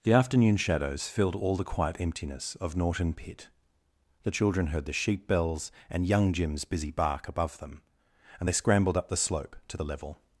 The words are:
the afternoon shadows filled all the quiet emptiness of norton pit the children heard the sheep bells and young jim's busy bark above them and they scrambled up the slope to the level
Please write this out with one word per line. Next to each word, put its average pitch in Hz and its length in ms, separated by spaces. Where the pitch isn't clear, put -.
the 113 100
afternoon 120 440
shadows 71 500
filled 95 280
all 95 200
the 92 160
quiet 80 280
emptiness 80 560
of 82 200
norton 85 380
pit - 360
the 104 80
children 95 360
heard 76 180
the 78 80
sheep - 340
bells 82 440
and 90 160
young 101 260
jim's 78 320
busy 76 240
bark 76 380
above 82 320
them 73 240
and 90 100
they 87 80
scrambled 98 420
up 87 120
the 85 80
slope - 400
to - 100
the 76 120
level 73 320